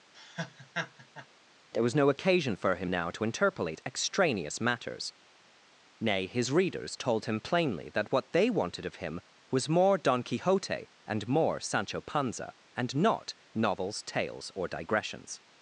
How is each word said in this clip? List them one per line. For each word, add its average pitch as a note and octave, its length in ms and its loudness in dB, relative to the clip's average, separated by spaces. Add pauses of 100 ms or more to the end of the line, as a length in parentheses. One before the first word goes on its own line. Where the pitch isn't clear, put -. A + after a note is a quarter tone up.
(1700)
There A2+ 100 2
was A#2+ 120 2
no C#3+ 140 6
occasion C#3+ 460 2
for F#2+ 200 2
him F2+ 160 -2
now F2 220 0
to - 120 -6
interpolate A2 640 0
extraneous B2+ 720 0
matters; A#2+ 520 -4 (880)
nay, G2 260 2
his A#2 240 -2
readers C3 460 0
told A2+ 300 0
him A2 140 0
plainly B2 500 0
that G#2+ 200 -2
what - 220 0
they G3 160 4
wanted F#2+ 380 -2
of E2+ 100 -6
him E2+ 240 -6 (300)
was C3 180 2
more F#3 300 4
Don B2+ 240 2
Quixote D3+ 680 0 (160)
and G#2 240 -2
more B2+ 320 2
Sancho G2+ 400 -2
Panza, - 540 -4 (200)
and B2 220 -2
not F#3 380 0 (200)
novels, G2+ 480 -2
tales, C2+ 520 -4
or F2+ 120 -2
digressions. - 760 -4 (220)